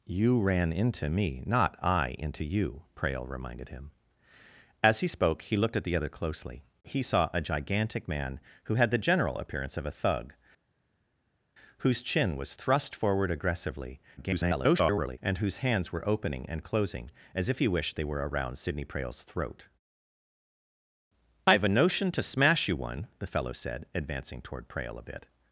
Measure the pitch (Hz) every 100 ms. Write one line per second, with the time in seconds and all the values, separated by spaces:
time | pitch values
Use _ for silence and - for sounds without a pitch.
0 | - 90 113 123 98 90 85 82 120 -
1 | 73 87 95 64 - 120 90 - 85 90
2 | 65 - 76 - 76 101 80 67 - -
3 | 78 65 64 65 64 60 64 65 73 _
4 | _ _ _ - - - - _ 110 110
5 | 175 - 87 76 - 101 110 104 85 85
6 | 73 - 82 78 - 62 - _ - 139
7 | 123 98 82 87 80 76 73 101 110 117
8 | - 73 67 67 - - - 113 117 117
9 | 131 180 92 - - 71 67 - 73 -
10 | 101 69 62 - _ _ _ _ _ _
11 | _ _ _ _ _ _ - _ 135 123
12 | - 165 110 69 69 - - 139 - -
13 | 104 98 95 78 92 82 90 73 64 65
14 | _ - 71 90 87 76 127 175 82 85
15 | 67 64 104 92 101 - 131 107 87 85
16 | - 107 - 65 - 82 - 110 101 65
17 | 58 - - - 95 131 120 87 78 -
18 | 76 73 73 71 64 65 - 73 69 73
19 | 64 62 - 90 65 - - _ _ _
20 | _ _ _ _ _ _ _ _ _ _
21 | _ _ _ _ - 185 98 104 175 -
22 | 190 - - 131 143 165 - 73 60 64
23 | 113 _ 98 80 64 60 65 60 - 90
24 | 71 69 - 62 - 65 58 73 60 57
25 | 60 - - _ _